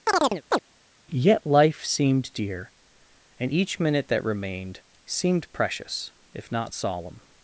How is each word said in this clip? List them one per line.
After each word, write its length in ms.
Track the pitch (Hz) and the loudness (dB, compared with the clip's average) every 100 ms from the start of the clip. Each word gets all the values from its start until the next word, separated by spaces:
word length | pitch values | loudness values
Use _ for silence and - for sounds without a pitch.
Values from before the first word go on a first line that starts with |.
| - 392 254 180 - - _ _ _ _ - | 0 2 2 -2 0 -2 _ _ _ _ -4
Yet 340 | 131 151 220 | 2 4 4
life 360 | 156 143 160 - | 4 6 6 2
seemed 480 | - - 139 135 123 | -6 0 4 2 0
dear 380 | - 101 90 92 _ _ _ _ _ _ _ | -6 -6 -6 -12 _ _ _ _ _ _ _
and 120 | 127 | -2
each 300 | 156 190 - | -2 -2 -2
minute 300 | 160 143 - | 0 0 0
that 160 | 117 | -2
remained 560 | 110 104 98 92 92 92 _ _ | -2 -4 -6 -8 -10 -14 _ _
seemed 420 | - - 180 180 - | -10 -4 0 0 -2
precious 580 | - 107 - - - - _ _ | -4 -4 -4 -10 -12 -12 _ _
if 180 | - - | -18 -6
not 240 | 117 113 | -6 -6
solemn. 480 | - 104 90 87 - _ _ | -6 -6 -6 -10 -16 _ _